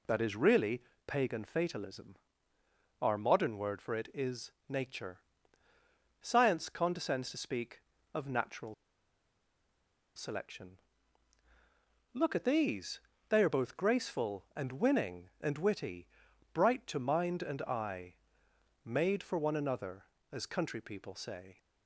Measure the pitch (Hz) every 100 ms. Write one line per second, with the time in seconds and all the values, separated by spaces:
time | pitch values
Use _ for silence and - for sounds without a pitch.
0 | - 110 113 101 165 240 107 120 - _
1 | - 143 127 113 104 165 170 107 95 92
2 | 87 92 _ _ _ _ _ _ _ _
3 | 117 104 107 190 156 104 104 101 - 113
4 | 110 143 131 123 - _ - 135 127 -
5 | 98 90 _ _ _ _ _ _ _ _
6 | _ _ - 240 240 165 - - 175 175
7 | - 131 127 - - 127 117 - _ _
8 | _ 160 139 123 110 - 110 107 _ _
9 | _ _ _ _ _ _ _ _ _ _
10 | _ - - 104 - - 92 95 _ _
11 | _ _ _ _ _ - _ _ _ _
12 | _ 240 320 185 240 302 269 101 87 -
13 | _ _ _ 214 180 135 123 - 196 247
14 | - - 110 101 _ - 135 131 240 269
15 | 101 90 90 _ 151 143 190 202 120 87
16 | - _ _ _ _ 156 208 247 - 147
17 | 123 160 175 175 175 139 - 123 107 92
18 | 90 - _ _ _ _ _ _ 113 123
19 | 180 196 - 175 151 151 143 127 95 95
20 | - _ _ 131 - - 165 113 - 101
21 | 104 90 - 92 95 90 _ _